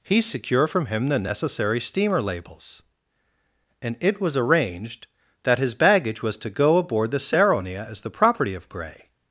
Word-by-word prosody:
He 210 +4 +3
secure 155 - 0
from 180 -3 -2
him 110 +4 -3
the 140 -2 +1
necessary 105 +2 -2
steamer 190 - 0
labels 90 -3 -9 1.0
and 115 0 -6
it 200 +3 0
was 165 -7 -1
arranged 115 - 0 0.4
that 125 0 +3
his 130 -3 -1
baggage 125 - +3
was 110 -2 -3
to 115 - -8
go 145 - +3
aboard 115 -10 -1
the 140 - -1
Saronia 110 - +1
as 110 - -8
the - - -9
property 225 - +2
of 90 - -13
Gray. - - -13
125 Hz, 170 wpm, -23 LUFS, 110-175 Hz, 1.0 s, He